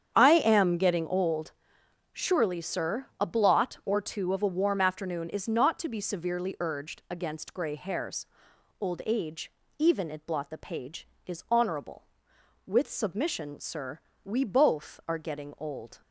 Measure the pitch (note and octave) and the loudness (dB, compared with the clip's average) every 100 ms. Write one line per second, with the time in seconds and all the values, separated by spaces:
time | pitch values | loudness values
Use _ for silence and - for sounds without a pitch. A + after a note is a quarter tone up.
0 | _ G3 C4 E4 - G#3+ F#3 F3 F3+ E3+ | _ 6 8 8 6 4 4 4 2 2
1 | E3 F#3+ F3 D#3 D#3 _ _ _ _ _ | -2 0 2 0 -6 _ _ _ _ _
2 | _ - - F4+ G#3 F3 E3 F#3 D#3+ A3+ | _ -10 0 2 2 0 -4 -2 -2 -4
3 | C4 _ G3 A#3 G3+ D3 B3+ - - G3+ | -8 _ -2 4 6 6 2 -4 -2 -2
4 | - G#3+ F#3 F#3+ G3+ F3 G3+ G3 F#3 - | -2 -4 -2 0 0 0 0 2 0 0
5 | F#3 F3 E3 G3+ A3+ A3 C#4 E4 D4 A3 | -6 -4 -4 -4 -2 2 2 0 -6 -6
6 | - F3+ F3 F3+ F#3 - E3+ D3 D#3 - | -6 -4 -4 -2 -4 -4 -4 -4 -8 -14
7 | _ F3+ E3+ D#3 - - D#3 D3 F#3 E3+ | _ -6 -6 -6 -10 -6 -4 -4 -4 -4
8 | A2 - - _ _ _ _ _ F#3 E3+ | -4 -8 -12 _ _ _ _ _ -4 -2
9 | - A#3 D#3+ E3 - _ _ _ D#4+ A3+ | -2 -2 -2 -8 -14 _ _ _ 2 4
10 | E3 D3+ - D#3 C#3+ D#3 - E3 B2+ - | -2 -8 -4 -4 -4 -12 -8 -8 -8 -14
11 | - _ - F3+ _ A#3 A3+ D#3 - - | -18 _ -10 -10 _ 2 2 -2 -6 -16
12 | _ _ _ _ _ _ - G#3 D4 - | _ _ _ _ _ _ 0 0 0 -4
13 | G3+ F#3+ D#4+ - D3 C#3+ - D3+ C3 D3 | -4 -2 -4 -4 -10 -10 -10 -8 -8 -12
14 | _ _ G3 A#3+ A#3 G#3 D4 D#3 - - | _ _ -6 -2 0 4 4 4 -6 -14
15 | - E3 D#3 D3 C#3+ - D3+ C3 A2+ - | -6 -6 -4 -8 -10 -10 -8 -8 -10 -18
16 | _ | _